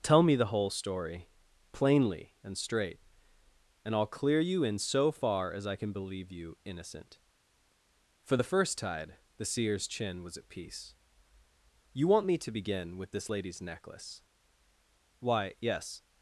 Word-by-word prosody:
Tell 155 +2 +9
me 155 -4 +7
the 120 -3 +3
whole 100 -2 +1
story, 90 -3 -5 0.4
plainly 135 - +3
and 95 0 -10
straight, 100 -3 -2 0.9
and 110 - -3
I'll 105 0 +3
clear 145 +7 +2
you 180 +2 +2
in 105 -2 0
so 135 +9 +3
far 95 -11 -1
as 100 0 -7
I 100 - -2
can 105 0 -6
believe 95 -2 -8
you 85 -2 -12
innocent." 85 -3 -13 1.0
For 130 - +2
the 125 - +2
first 190 +3 +2
tide 80 -8 -6 0.2
the - - -6
seer's 105 -4 0
chin 95 -5 -6
was 90 - -10
at - - -20
peace. - - -12 1.0
"You 145 +6 +2
want 210 0 +7
me 180 -3 +3
to 120 - -8
begin 95 -5 -5
with 95 - -10
this 100 +1 -6
lady's 95 -5 -5
necklace?" 85 -2 -12 1.0
"Why, 115 -6 0
yes. - - -3
100 Hz, 155 wpm, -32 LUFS, 95-130 Hz, 1.0 s, Tell